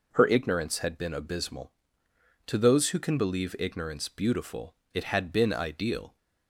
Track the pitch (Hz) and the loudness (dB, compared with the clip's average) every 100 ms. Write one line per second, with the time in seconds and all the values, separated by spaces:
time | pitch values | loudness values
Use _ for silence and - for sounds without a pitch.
0 | _ - 120 120 110 87 76 - 87 76 | _ 4 6 4 2 -2 -2 -4 -4 -4
1 | 85 76 76 87 - 69 - _ _ _ | -6 -6 -6 -6 -6 -10 -14 _ _ _
2 | _ _ _ _ - 110 120 143 - 175 | _ _ _ _ -4 4 6 6 2 -2
3 | - 147 98 92 90 - 92 92 80 76 | 0 0 2 0 -2 -2 -6 -4 -8 -6
4 | - - 107 90 - - - _ _ 92 | -10 -2 0 0 -4 -10 -10 _ _ -6
5 | - 98 90 87 113 67 82 - 110 - | -2 -2 0 0 2 0 -4 -4 -4 -4
6 | - _ _ _ | -8 _ _ _